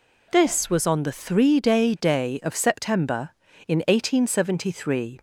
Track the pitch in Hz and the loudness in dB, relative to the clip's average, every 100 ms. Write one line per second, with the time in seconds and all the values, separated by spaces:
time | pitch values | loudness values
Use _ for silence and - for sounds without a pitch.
0 | _ _ _ 349 320 - - 170 170 156 | _ _ _ 2 2 0 -2 0 0 0
1 | 143 - - 185 269 294 233 226 233 214 | -2 -8 -2 2 4 4 4 2 2 0
2 | 170 143 127 135 - - 233 - - 214 | 0 0 -2 -6 -6 -2 -2 -2 -2 -2
3 | 139 117 139 _ _ - - 165 - 220 | 0 -4 -6 _ _ -20 -4 0 2 2
4 | - 262 247 - 185 180 196 - 147 131 | 2 0 0 0 -2 -2 -4 -6 -4 -2
5 | 117 131 | -4 -10